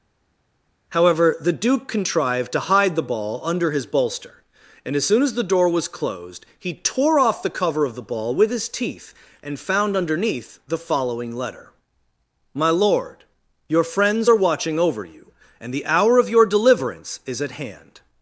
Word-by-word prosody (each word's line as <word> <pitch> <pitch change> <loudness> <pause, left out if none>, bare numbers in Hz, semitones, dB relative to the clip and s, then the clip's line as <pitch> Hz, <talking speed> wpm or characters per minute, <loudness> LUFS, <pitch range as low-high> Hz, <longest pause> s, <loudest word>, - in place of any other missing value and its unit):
However, 170 -1 +4
the 175 +1 0
duke 255 +8 0
contrived 125 - -1
to - - 0
hide 195 -1 +3
the 160 - 0
ball 110 +2 -5
under 170 0 -1
his 145 -2 -3
bolster - - -3 0.5
and 145 - -5
as 145 - +1
soon 220 +6 +4
as 280 -4 +1
the 240 +1 -2
door 180 -2 +2
was 170 -2 -1
closed 90 -1 -8
he 175 -3 -7
tore 295 - +2
off 235 -5 +2
the - - -2
cover 160 -5 -1
of 125 - -6
the 125 - -11
ball 110 +3 -5
with 215 +2 +3
his 230 -2 -3
teeth 240 - -7 0.3
and 145 -1 -8
found 200 +1 0
underneath 165 - -3
the 165 0 -2
following 120 -7 -3
letter: 125 -1 -9 0.8
My 160 +3 +2
Lord, 210 - 0 0.4
Your 165 +1 +3
friends 205 +7 +2
are 230 - +8
watching 165 -5 0
over 155 - 0
you 80 - -24 0.3
and 120 +2 -10
the 140 - -5
hour 235 +4 +4
of 240 -1 +4
your 225 0 +6
deliverance 220 +5 +1
is 130 +1 -6
at 145 -3 -4
hand. - - -13
170 Hz, 175 wpm, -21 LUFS, 140-220 Hz, 0.8 s, are